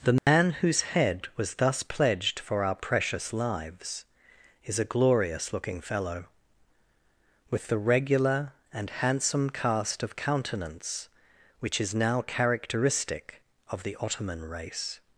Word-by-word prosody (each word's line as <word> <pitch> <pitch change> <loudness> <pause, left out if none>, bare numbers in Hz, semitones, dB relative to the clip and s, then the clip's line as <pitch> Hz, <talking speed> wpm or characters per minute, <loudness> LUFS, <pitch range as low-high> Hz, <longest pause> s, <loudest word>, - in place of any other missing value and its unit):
The 125 - +5
man 155 +7 +6
whose 165 +1 +3
head 120 - +1
was - - -3
thus 130 +1 +2
pledged 105 - +2
for 100 -1 -2
our 95 -1 +1
precious - - -1
lives 100 -8 -4 0.6
is - - -2
a 110 - +2
glorious 120 -9 +2
looking 90 - -5
fellow, 85 -1 -4 1.3
with - - -2
the 115 - +1
regular 135 +4 +3 0.2
and 105 -3 -6
handsome 135 +2 +1
cast 110 -5 0
of 110 -4 -5
countenance 115 - -3 0.5
which - - -1
is 105 -2 -2
now 115 +3 +2
characteristic 120 +2 0 0.3
of - - -7
the - - -6
Ottoman 85 -5 -4
race. 80 0 -6
115 Hz, 125 wpm, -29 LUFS, 95-135 Hz, 1.3 s, man